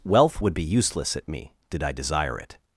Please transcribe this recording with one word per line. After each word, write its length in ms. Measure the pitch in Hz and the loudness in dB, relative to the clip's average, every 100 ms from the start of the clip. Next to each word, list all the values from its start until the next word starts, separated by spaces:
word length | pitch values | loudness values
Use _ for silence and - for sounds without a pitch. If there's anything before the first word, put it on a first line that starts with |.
Wealth 380 | 95 107 156 - | 4 6 6 4
would 160 | 104 | 0
be 80 | 82 | 0
useless 540 | 80 113 - - - 69 | 0 2 2 -2 -6 -6
at 120 | - | -8
me 260 | 71 57 _ _ | -10 -10 _ _
did 120 | 82 | -4
I 100 | 73 | -4
desire 460 | 65 67 76 71 57 | -4 -2 -2 -2 -6
it. 200 | - - _ | -12 -20 _